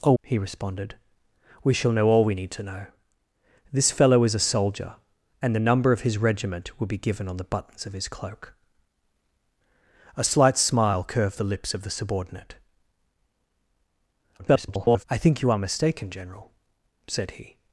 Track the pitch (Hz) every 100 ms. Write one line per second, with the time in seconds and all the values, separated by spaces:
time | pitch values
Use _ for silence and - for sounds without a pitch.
0 | 147 127 - 113 98 - 98 95 101 -
1 | _ _ _ _ _ - 139 127 123 113
2 | 107 113 110 95 92 - 101 95 98 _
3 | _ _ _ _ _ _ _ 135 131 -
4 | 135 123 117 104 - 113 101 101 92 -
5 | _ _ _ _ 127 110 113 127 127 120
6 | 123 104 113 101 101 87 - - 104 101
7 | 113 101 95 90 92 101 - - 101 95
8 | - - 92 101 - _ _ _ _ _
9 | _ _ _ _ _ _ _ _ _ _
10 | - - 131 151 131 131 - 120 107 95
11 | - 123 101 - 101 98 - 101 98 -
12 | 107 98 87 - - - _ _ _ _
13 | _ _ _ _ _ _ _ _ _ _
14 | _ _ _ _ - 135 - 101 120 117
15 | - 117 165 147 127 107 95 - 156 160
16 | 98 90 90 101 - _ _ _ _ _
17 | - - 95 - - _ _